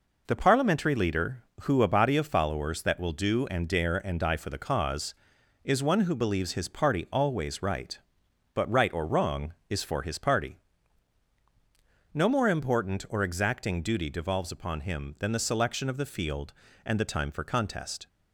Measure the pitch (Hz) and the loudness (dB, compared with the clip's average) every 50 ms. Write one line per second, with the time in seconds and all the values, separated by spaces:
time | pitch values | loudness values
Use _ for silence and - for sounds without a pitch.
0 | _ _ _ _ _ - 120 - - - 139 269 277 220 165 147 - 156 143 113 | _ _ _ _ _ -4 -4 4 6 6 6 6 6 4 2 2 2 0 2 4
1 | 95 82 76 80 85 107 131 - _ _ _ - - - 139 131 113 90 95 101 | 2 2 2 0 -2 -2 -4 -10 _ _ _ -8 0 2 6 6 6 6 6 4
2 | 110 123 139 151 151 - - 87 78 76 80 76 73 76 82 - - 95 85 - | 4 6 4 0 0 2 2 2 2 2 0 -2 -2 -2 -4 -2 0 -2 -2 0
3 | 90 85 80 76 98 101 110 120 139 - 92 87 87 82 95 87 85 85 85 98 | -2 -4 -2 0 0 2 2 2 0 0 -2 -2 0 2 2 2 2 2 0 0
4 | - 98 87 82 87 80 80 82 - 78 69 69 - - 139 117 78 67 69 73 | -2 -2 -2 0 2 0 0 0 -2 -8 -8 -8 -4 -2 0 0 0 0 -2 -4
5 | - - - _ _ _ _ _ _ _ _ _ _ - 139 127 139 147 175 220 | -6 -8 -12 _ _ _ _ _ _ _ _ _ _ -2 -2 0 2 2 2 2
6 | 202 170 165 113 113 107 101 95 92 90 - 101 87 - - - 151 147 113 87 | 2 0 0 0 0 0 2 0 0 -2 -4 -6 -6 -6 -4 0 0 2 2 0
7 | 78 - - 127 143 143 127 101 76 73 - - - 98 90 64 62 - - - | -4 -2 0 0 0 0 0 -2 -4 -4 -6 -4 -4 -4 -4 -4 -6 -10 -16 -18
8 | _ _ _ _ _ _ _ _ _ _ _ 110 92 85 107 131 117 98 - 85 | _ _ _ _ _ _ _ _ _ _ _ -2 -2 2 2 2 2 2 0 -2
9 | 78 80 113 175 175 92 71 69 73 80 - _ _ _ 104 - - - 82 71 | -2 0 0 0 0 0 -2 -4 -6 -8 -10 _ _ _ -4 -4 -2 -2 -4 -4
10 | 69 - 73 - - 143 139 104 71 65 - _ _ _ _ _ _ _ _ _ | -2 -4 -8 -2 0 2 2 2 0 -4 -12 _ _ _ _ _ _ _ _ _
11 | _ _ _ _ _ _ _ _ _ _ _ _ _ _ _ _ _ _ _ _ | _ _ _ _ _ _ _ _ _ _ _ _ _ _ _ _ _ _ _ _
12 | _ _ - 147 170 220 269 277 247 220 175 156 135 127 123 117 98 95 95 95 | _ _ 0 2 2 4 4 4 4 4 2 2 2 2 0 2 2 0 -4 -4
13 | - - - 104 101 90 85 87 101 104 123 - - 107 90 85 80 110 117 101 | -4 -4 -2 0 0 0 0 0 0 0 0 -2 -2 -2 -2 0 0 0 0 0
14 | 85 73 - 87 82 95 95 95 90 - - - - 90 80 76 71 90 85 73 | -2 -4 -4 -4 -2 -2 -2 -2 -2 -6 -10 -8 -6 -6 -6 -4 -4 -4 -6 -4
15 | 69 71 73 _ - 104 113 113 - - 120 110 117 117 - - 135 135 127 135 | -6 -8 -8 _ -2 -2 -2 -2 0 0 0 0 0 0 0 -4 -4 -4 -4 -4
16 | 143 - - - 87 76 71 71 71 71 - - - - - - _ - 113 104 | -6 -6 -4 -4 -2 -2 -2 -4 -6 -8 -12 -20 -20 -20 -20 -14 _ -4 -2 -2
17 | 87 - - 80 71 71 - - 78 - - 123 110 92 - - 67 - - - | -2 -2 -2 -2 -4 -2 -4 -6 -6 -2 -2 -2 -2 -2 -6 -10 -8 -8 -12 -12
18 | - _ _ _ _ _ | -14 _ _ _ _ _